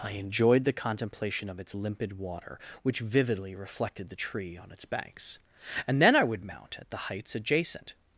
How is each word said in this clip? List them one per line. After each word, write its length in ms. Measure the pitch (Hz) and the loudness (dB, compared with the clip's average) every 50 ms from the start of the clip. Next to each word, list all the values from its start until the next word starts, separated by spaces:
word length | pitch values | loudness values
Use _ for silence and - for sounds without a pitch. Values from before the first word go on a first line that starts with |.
| - | -6
I 80 | 101 | -6
enjoyed 540 | 101 101 98 98 101 - 113 117 123 131 127 | -6 -4 -6 -2 2 6 8 8 8 8 6
the 80 | 139 127 | 4 0
contemplation 760 | - - 120 110 104 117 101 - - 107 104 - - 107 98 | 0 -2 -2 -2 -2 -4 -6 -4 -4 -4 -2 -2 -4 -6 -6
of 100 | 92 92 | -8 -8
its 160 | 95 - - | -8 -8 -6
limpid 440 | 101 101 107 104 - 117 101 101 | -4 -2 -4 -2 -2 -4 -6 -4
water, 400 | 95 95 90 87 87 - - - - - - - - | -6 -6 -6 -6 -8 -10 -12 -16 -16 -16 -18 -18 0
which 180 | _ 135 123 - | _ 0 0 0
vividly 540 | 117 107 104 139 131 120 110 95 98 95 95 | -4 2 4 4 4 4 0 -2 -2 -8 -10
reflected 560 | 98 98 - - - 120 104 _ - 95 87 | -10 -12 -12 -4 -4 -4 -4 _ -10 -12 -10
the 60 | 95 | -8
tree 420 | - - - - 110 95 87 87 | -8 -8 -6 -4 -6 -6 -6 -10
on 140 | 90 90 - | -12 -14 -16
its 140 | - - - | -16 -16 -10
banks. 540 | _ - - - - - - - - - - _ _ _ - - - - - - | _ -6 -6 -6 -10 -12 -8 -8 -8 -8 -8 _ _ _ -18 -14 -8 -8 -6 -2
And 140 | - 135 135 | 0 4 8
then 140 | 160 214 269 | 8 8 8
I 100 | 302 208 | 8 4
would 200 | 120 113 98 98 | 2 0 -4 -6
mount 340 | 95 85 58 52 - - - | -10 -12 -14 -14 -14 -14 -14
at 120 | - _ | -12 _
the 60 | - | -10
heights 380 | 104 - - 95 98 - - - | -8 -6 -6 -6 -6 -6 -6 -6
adjacent. 600 | 117 107 - 143 160 170 - - - - - - _ _ _ _ | -4 0 2 2 2 2 -2 -6 -6 -10 -14 -20 _ _ _ _